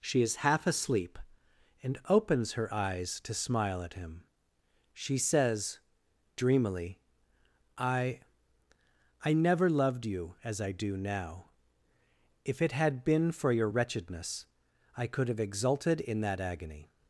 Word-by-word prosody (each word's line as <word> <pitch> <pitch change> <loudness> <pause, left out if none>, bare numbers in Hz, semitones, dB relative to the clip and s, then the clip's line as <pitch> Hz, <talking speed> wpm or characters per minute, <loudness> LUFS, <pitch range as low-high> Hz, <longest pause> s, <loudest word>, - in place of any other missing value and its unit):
She 130 - +2
is 115 -1 +2
half 150 +2 +3
asleep, 90 - 0 0.6
and 130 +1 -4
opens 170 - +4
her 110 -4 -3
eyes 95 -3 -2
to 115 - -7
smile 105 -7 0
at 85 -1 -10
him. 85 -2 -13 0.7
She 135 - -2
says, 125 - +2 0.6
dreamily: 100 -9 +1 0.8
"I 125 -1 0 1.0
I 150 - +3
never 175 +3 +5
loved 135 -6 +2
you 90 -4 -6
as 110 -2 -5
I 95 -2 -3
do 100 +1 -4
now. 95 -3 -6 0.9
If 135 +4 -3
it 165 - +3
had 135 -3 +1
been 160 +1 +4
for 150 -5 +1
your 115 -2 +3
wretchedness, 100 -7 -3 0.5
I 120 -1 -2
could 130 +2 -1
have 120 -2 -2
exulted 130 +10 +1
in 110 -2 -3
that 100 -2 -2
agony." 85 -5 -8
115 Hz, 135 wpm, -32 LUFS, 95-135 Hz, 1.0 s, never